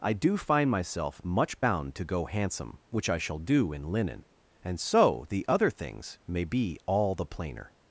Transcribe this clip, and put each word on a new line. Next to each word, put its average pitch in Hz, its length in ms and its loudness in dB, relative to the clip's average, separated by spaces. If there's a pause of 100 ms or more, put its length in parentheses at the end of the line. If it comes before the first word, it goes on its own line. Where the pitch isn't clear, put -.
I 107 100 2
do 151 220 4
find 147 360 2
myself 87 520 -2
much 92 380 0
bound 82 380 0
to 90 80 -4
go 85 220 -2
handsome, 92 520 -4 (100)
which 110 200 -2
I 85 100 2
shall 78 200 -4
do 95 340 2
in 73 180 -6
linen, 92 360 -2 (360)
and 92 160 -4
so 98 500 4
the 98 200 -2
other 196 220 4
things - 540 -12
may 87 200 0
be 98 400 -2
all 98 300 2
the 82 100 -2
plainer. - 480 -8 (180)